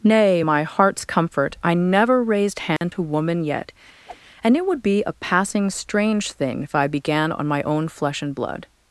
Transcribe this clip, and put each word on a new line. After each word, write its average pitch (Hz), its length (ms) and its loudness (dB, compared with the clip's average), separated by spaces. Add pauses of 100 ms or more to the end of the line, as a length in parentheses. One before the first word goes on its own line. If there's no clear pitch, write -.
"Nay, 208 380 4
my 156 240 2
heart's 190 420 2
comfort, 143 560 -2
I 170 140 4
never 202 480 2
raised 202 380 0
hand 175 320 -2
to - 120 -6
woman 160 420 -2
yet, 143 280 -6 (720)
and 233 120 4
it 359 120 0
would 330 160 -2
be 202 220 2
a 170 80 -4
passing 196 580 0
strange 208 600 -2
thing - 280 -4
if 147 140 -8
I 143 120 2
began 151 460 -2
on 147 140 -4
my 147 180 0
own 151 220 -2
flesh 143 340 -4
and 143 140 -6
blood. - 320 -8 (240)